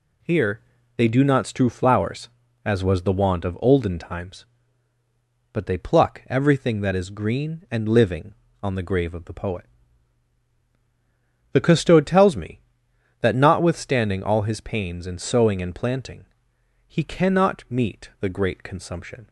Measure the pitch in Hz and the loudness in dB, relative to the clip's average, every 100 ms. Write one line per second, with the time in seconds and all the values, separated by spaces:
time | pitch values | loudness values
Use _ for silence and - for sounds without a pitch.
0 | _ _ - 170 107 104 _ _ _ - | _ _ -2 0 0 -4 _ _ _ 0
1 | 120 123 139 131 98 - 127 - 127 117 | 2 4 4 2 0 0 0 2 2 2
2 | 87 - - _ _ _ - 98 92 95 | 0 -8 -18 _ _ _ -4 -2 0 0
3 | 95 92 98 87 90 87 120 139 110 85 | 0 0 0 0 -4 -2 4 4 2 -6
4 | - 87 92 - _ _ _ _ _ _ | -8 -12 -12 -18 _ _ _ _ _ _
5 | _ _ _ _ _ 110 95 92 - 165 | _ _ _ _ _ -10 -6 -6 0 2
6 | - - _ 131 143 139 127 107 101 92 | 2 -2 _ 0 2 2 0 -2 -2 -2
7 | 92 101 104 123 151 160 _ 117 107 117 | -6 -6 -4 -4 -6 -10 _ -4 2 4
8 | 104 82 - _ _ _ 101 95 87 92 | 4 0 -12 _ _ _ -6 -6 -2 -2
9 | 85 85 82 - 101 87 _ _ _ _ | -2 -8 -14 -8 -8 -8 _ _ _ _
10 | _ _ _ _ _ _ _ _ _ _ | _ _ _ _ _ _ _ _ _ _
11 | _ _ _ _ _ 135 - 165 - 165 | _ _ _ _ _ 0 2 2 6 4
12 | 143 175 202 117 76 - _ _ _ _ | 6 4 4 2 -12 -18 _ _ _ _
13 | _ _ 117 117 143 165 170 - - 131 | _ _ -2 4 4 4 2 -2 -4 -2
14 | 107 95 95 110 107 110 - 113 92 87 | -2 -4 -2 -2 -2 -6 -8 -8 -6 -8
15 | 87 90 - 123 113 95 90 87 120 131 | -10 -10 -2 2 2 0 -6 -6 -6 -6
16 | - 95 98 _ _ _ _ _ _ - | -10 -18 -20 _ _ _ _ _ _ -8
17 | 147 - 185 185 190 - - 123 113 - | -6 -2 0 2 0 -2 -6 -4 -4 -6
18 | - _ 101 92 95 - - 92 - 87 | -20 _ -6 -2 -4 -4 -14 -14 -12 -14
19 | - - 104 | -12 -18 -20